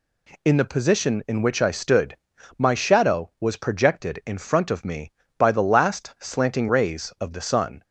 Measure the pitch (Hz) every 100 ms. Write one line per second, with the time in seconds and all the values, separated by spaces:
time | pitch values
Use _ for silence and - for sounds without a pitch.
0 | _ _ _ - 156 147 131 139 127 202
1 | 139 107 - 110 117 - 107 - - 120
2 | 76 - _ _ - - 127 123 - 202
3 | 202 87 85 _ 113 - - 101 135 -
4 | 87 73 - 98 - 160 180 95 90 80
5 | 78 _ _ _ 113 110 98 117 175 -
6 | - _ - - 127 131 113 127 95 80
7 | - _ 92 85 - 120 92 67 _